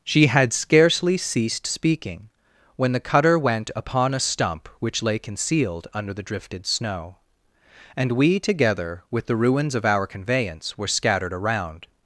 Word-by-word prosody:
She 150 0 +6
had 135 -4 +4
scarcely 170 +7 +5
ceased 115 - -2
speaking, 110 - -3 0.4
when 130 -1 0
the 125 - 0
cutter 155 +6 +4
went 115 -8 -1
upon 130 +4 -1
a - - -3
stump - - -1
which 115 -1 -3
lay 110 -1 -1
concealed 105 - -2
under 105 -1 -6
the 105 - -10
drifted 95 -2 -10
snow; 95 -5 -3 0.8
and 130 -1 -1
we, 155 +10 +4
together 95 - -1
with 115 -2 -4
the 120 - 0
ruins 130 +5 +1
of 115 - -3
our 100 -2 +2
conveyance, 100 -5 -4
were - - -6
scattered 95 -1 +1
around. 90 -4 -4
115 Hz, 155 wpm, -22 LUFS, 100-135 Hz, 0.8 s, She